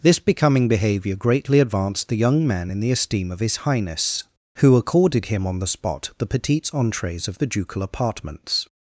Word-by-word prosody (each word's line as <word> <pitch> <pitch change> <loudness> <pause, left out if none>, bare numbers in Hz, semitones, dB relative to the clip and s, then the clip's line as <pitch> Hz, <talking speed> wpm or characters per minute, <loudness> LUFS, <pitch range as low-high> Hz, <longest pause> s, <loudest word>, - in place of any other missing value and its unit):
This 170 +1 +6
becoming 145 -10 +3
behaviour 100 -3 0
greatly 135 +6 +2
advanced 100 -7 0
the 120 - -1
young 130 +8 +2
man 90 -6 -3
in 100 +2 -5
the 115 +4 -1
esteem 105 -6 -1
of 90 - -9
his 115 -2 0
Highness, 105 - -1 0.3
who 130 -3 +7
accorded 135 - +2
him 100 -2 -3
on 90 0 -4
the 95 - -4
spot - - -4
the - - -2
petites 145 +5 -2
entrees 105 - -3
of 100 -1 -8
the 145 - 0
ducal 100 -5 -5
apartments. 95 - -4
115 Hz, 180 wpm, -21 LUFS, 95-135 Hz, 0.3 s, who